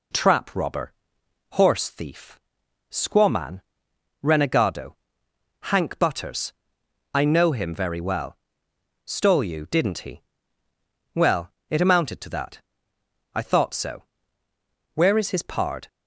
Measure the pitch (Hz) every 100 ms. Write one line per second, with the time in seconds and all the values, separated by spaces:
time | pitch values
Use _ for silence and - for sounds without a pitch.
0 | _ - 190 151 - 95 73 71 62 _
1 | _ _ _ _ _ - 190 - - -
2 | 78 - - - _ _ _ _ _ -
3 | - 208 202 101 71 95 _ _ _ _
4 | _ _ 143 156 139 131 104 76 65 _
5 | _ _ _ _ _ _ - 196 160 -
6 | 165 - - - - _ _ _ _ _
7 | _ 139 147 160 175 123 85 82 90 85
8 | 90 90 67 - _ _ _ _ _ _
9 | - - 202 170 101 80 78 165 120 82
10 | 67 - _ _ _ _ _ _ _ _
11 | _ 165 156 92 87 _ _ 151 180 180
12 | 156 85 - 78 65 - _ _ _ _
13 | _ _ _ - - 170 139 - 76 57
14 | _ _ _ _ _ _ _ _ _ -
15 | 180 214 202 175 - - 80 67 - _